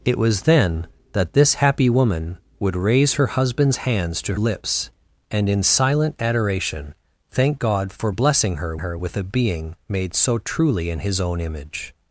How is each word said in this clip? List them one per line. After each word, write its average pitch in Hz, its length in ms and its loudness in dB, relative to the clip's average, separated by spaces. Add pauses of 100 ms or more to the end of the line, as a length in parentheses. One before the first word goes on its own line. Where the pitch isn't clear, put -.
It 120 140 0
was 113 260 0
then 92 440 2 (260)
that 95 200 -2
this 147 220 4
happy 135 340 2
woman 92 500 0 (200)
would 95 160 0
raise 120 380 2
her 139 140 2
husband's 131 500 2
hands 92 460 -2
to 95 140 -2
lips, - 540 -4 (400)
and 104 180 0
in 101 140 2
silent 147 560 2
adoration, 98 760 -2 (380)
thank 139 260 0
God 98 340 0
for 110 200 -4
blessing 107 480 0
her 80 220 -6
her 85 180 -6
with 87 200 -6
a 98 80 -2
being 92 500 -2 (140)
made 92 260 -2
so 117 240 0
truly 104 520 0
in 78 100 -4
his 95 180 -2
own 87 220 -2
image. 76 520 -8 (180)